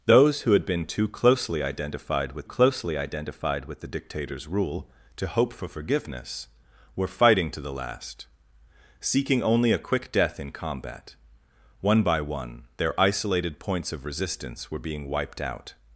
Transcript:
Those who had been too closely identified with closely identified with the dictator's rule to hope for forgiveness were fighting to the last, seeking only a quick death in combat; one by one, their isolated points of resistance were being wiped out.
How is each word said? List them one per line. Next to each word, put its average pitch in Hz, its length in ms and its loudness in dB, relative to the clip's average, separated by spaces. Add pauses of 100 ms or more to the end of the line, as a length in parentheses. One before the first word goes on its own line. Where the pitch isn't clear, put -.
Those 139 360 8
who 110 120 4
had 92 120 6
been 85 200 0
too 107 220 -2
closely 117 540 2
identified 69 680 -4
with 73 180 -10
closely 123 520 2
identified 73 680 -4
with 73 180 -10
the 76 60 -10
dictator's 69 600 -8
rule 82 400 -2 (300)
to 92 100 -4
hope 123 240 2
for - 160 -10
forgiveness 78 800 -6 (480)
were 95 120 0
fighting 98 440 4
to 76 100 -10
the 69 120 -6
last, - 540 -10 (760)
seeking 135 400 0
only 117 300 4
a 95 80 4
quick - 320 -2
death 87 280 2
in 71 120 -8
combat; 65 640 -8 (680)
one 107 220 4
by 82 180 2
one, 64 420 -6 (120)
their 80 240 0
isolated 92 580 2
points 90 340 -4
of 69 120 -10
resistance 71 680 -8
were 80 80 -6
being 73 300 -6
wiped 73 320 -4
out. 62 340 -8 (220)